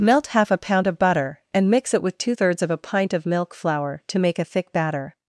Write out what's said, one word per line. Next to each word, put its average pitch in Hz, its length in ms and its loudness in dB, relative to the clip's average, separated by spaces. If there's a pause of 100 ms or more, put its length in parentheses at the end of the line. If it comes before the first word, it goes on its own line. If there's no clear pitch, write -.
Melt 247 300 2
half 214 160 2
a 190 80 2
pound 190 300 0
of 175 100 -2
butter, 160 440 0 (120)
and 196 160 2
mix 247 240 0
it 220 80 2
with 185 160 -4
two - 160 -4
thirds 180 300 0
of 165 100 -2
a 160 60 0
pint 196 380 -2
of 165 100 -4
milk 175 300 -2
flour 147 540 -4
to 190 100 -2
make 180 200 0
a 170 60 -4
thick - 300 -6
batter. 156 420 -4 (180)